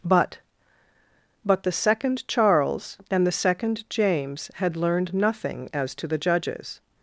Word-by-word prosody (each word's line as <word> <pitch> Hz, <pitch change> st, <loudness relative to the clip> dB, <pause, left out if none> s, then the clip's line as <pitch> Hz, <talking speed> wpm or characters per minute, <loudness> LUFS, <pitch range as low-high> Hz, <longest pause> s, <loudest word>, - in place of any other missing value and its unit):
But 180 Hz, 0 st, +3 dB, 1.1 s
but 195 Hz, -1 st, +3 dB
the 185 Hz, -, 0 dB
second 225 Hz, +8 st, +1 dB
Charles 200 Hz, -, +2 dB
and 185 Hz, -2 st, +3 dB
the 180 Hz, -1 st, +1 dB
second 220 Hz, +5 st, 0 dB
James 155 Hz, -10 st, 0 dB
had 180 Hz, -3 st, -2 dB
learned 170 Hz, +2 st, 0 dB
nothing 205 Hz, -, -1 dB
as 135 Hz, -2 st, -2 dB
to 160 Hz, -, -6 dB
the 155 Hz, 0 st, -1 dB
judges. 175 Hz, +2 st, -2 dB
180 Hz, 135 wpm, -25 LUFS, 165-210 Hz, 1.1 s, But